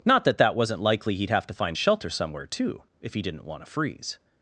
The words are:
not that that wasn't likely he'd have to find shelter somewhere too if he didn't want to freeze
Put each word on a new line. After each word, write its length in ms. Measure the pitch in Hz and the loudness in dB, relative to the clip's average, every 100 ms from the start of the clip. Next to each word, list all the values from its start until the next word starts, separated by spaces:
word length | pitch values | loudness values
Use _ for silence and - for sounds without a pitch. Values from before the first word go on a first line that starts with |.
not 200 | 233 262 | 4 4
that 120 | 156 113 | 4 6
that 180 | 117 | 4
wasn't 260 | 98 110 95 | 4 0 2
likely 340 | 104 110 113 | 2 2 0
he'd 140 | 95 98 | -2 2
have 180 | 104 - | 0 0
to 60 | |
find 240 | 104 95 82 | -4 -4 0
shelter 340 | - 208 82 | 0 0 -4
somewhere 360 | - 82 76 71 | -6 -6 -6 -10
too 380 | - 254 - _ _ | -6 -4 -6 _ _
if 120 | - | -8
he 80 | 110 | -6
didn't 240 | 98 78 - | -6 -8 -12
want 200 | 76 | -14
to 60 | - | -10
freeze 480 | 151 143 - - - _ _ | -6 -6 -6 -14 -14 _ _